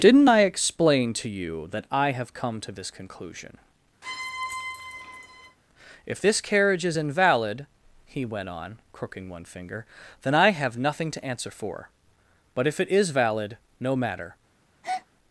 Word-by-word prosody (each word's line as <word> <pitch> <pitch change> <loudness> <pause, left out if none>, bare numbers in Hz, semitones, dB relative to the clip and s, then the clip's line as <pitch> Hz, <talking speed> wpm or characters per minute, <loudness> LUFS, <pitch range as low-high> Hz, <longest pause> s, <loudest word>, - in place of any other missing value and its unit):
"Didn't 260 +7 +10
I 225 -4 +8
explain 155 - +3
to 120 +2 -4
you 80 -6 -8
that 110 - -5
I 140 +1 +2
have 125 -2 -8
come 115 -4 -6
to - - -10
this 95 -2 -10
conclusion: 95 0 -16 2.5
if - - -8
this 210 +4 +4
carriage 200 -4 +3
is 165 -2 -1
invalid," 145 - +2 0.4
he 140 -3 -7
went 105 -5 -7
on, 90 +5 -12
crooking 100 -6 -12
one 85 -1 -15
finger, 95 +5 -13 0.4
"then 135 +3 +1
I 195 +6 +8
have 130 - -3
nothing 150 +4 -2
to 145 - -10
answer 125 -4 -6
for; - - -11 0.6
but 125 +4 0
if 150 - -3
it 190 -1 -2
is 195 -3 +4
valid, 115 -4 0 0.2
no 130 +2 -1
matter! 125 -2 -5
130 Hz, 145 wpm, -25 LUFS, 105-165 Hz, 2.5 s, Didn't